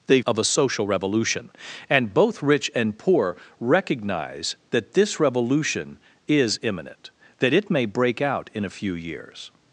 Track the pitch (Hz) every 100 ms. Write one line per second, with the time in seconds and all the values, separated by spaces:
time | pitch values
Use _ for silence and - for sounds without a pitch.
0 | - 131 120 110 107 - 135 - 101 98
1 | 95 110 113 - 80 - - - - 139
2 | 113 101 220 - 143 143 - 131 110 104
3 | - 170 92 87 - _ 120 170 190 135
4 | 104 87 69 71 82 - _ 120 104 185
5 | 208 - 147 123 120 143 151 92 71 71
6 | _ _ - 147 117 95 120 92 67 -
7 | - _ - _ 127 160 - 160 113 110
8 | 123 117 143 107 - 110 98 - 101 85
9 | 82 69 - - - _ _